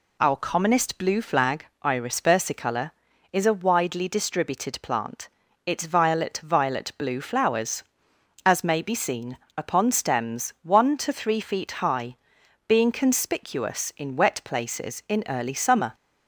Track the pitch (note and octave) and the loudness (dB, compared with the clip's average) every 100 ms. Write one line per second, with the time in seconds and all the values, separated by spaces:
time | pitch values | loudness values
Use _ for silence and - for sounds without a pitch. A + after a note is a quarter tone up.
0 | _ _ D3+ C3+ - F3 G3+ A#3+ - - | _ _ 0 2 0 0 2 2 0 -2
1 | F#3 G3+ - C#3 B2+ D3+ - _ D3 B2+ | 0 0 0 2 2 -2 -10 _ -2 -2
2 | A#2+ - E3+ F#3 - C3 B2+ A#2 D3 _ | -4 0 4 4 2 -4 -2 -2 -6 _
3 | _ _ _ G3 G#3 G#3 F#3 F3 F3 F3 | _ _ _ 0 0 2 4 4 2 -2
4 | F3+ G#3+ - F3+ D#3 C3+ - - - A#2 | -2 -2 -2 -2 -2 -4 -8 -10 -4 -4
5 | G#2+ - - _ _ _ - E3+ E3 F3 | -4 -12 -18 _ _ _ -6 -6 0 2
6 | E3 D#3+ D#3+ - D#3 D#3+ C3+ B2+ - - | 4 2 -2 -8 0 2 2 -2 -6 -6
7 | C#3 B2+ - B3 A3+ A#2 A2+ - _ _ | -4 -4 -4 0 0 0 -4 -8 _ _
8 | _ _ _ _ F#3+ F3+ F3 D#3+ E3+ A#3 | _ _ _ _ 4 4 2 -2 -2 -4
9 | - A#2+ A#2+ C3 _ - - F3+ A#3 - | -4 -6 -6 -12 _ -12 0 2 2 0
10 | - B2 A#2 A#2 - - D#3+ G3+ B3+ D4 | 2 0 0 -6 -8 -12 4 4 4 0
11 | - - A3+ A3 - G3 - - F3 B2+ | -4 -4 -2 -4 -2 -6 -6 -4 -2 -2
12 | A#2+ B2 _ _ _ _ - A3+ A#3 - | -6 -14 _ _ _ _ 2 4 4 2
13 | C4 B3 - E4+ - C#3 G#2 - - - | 2 2 -2 -6 -6 -6 -4 -6 -10 -8
14 | C#3+ C3 G3 - - B2+ A#2 - - - | -8 2 2 0 -6 -6 -4 -8 -8 -10
15 | - G#3+ - C3 A#2+ C3+ - B3 A2+ - | -4 -4 -2 -4 -4 -2 2 2 2 -6
16 | _ _ | _ _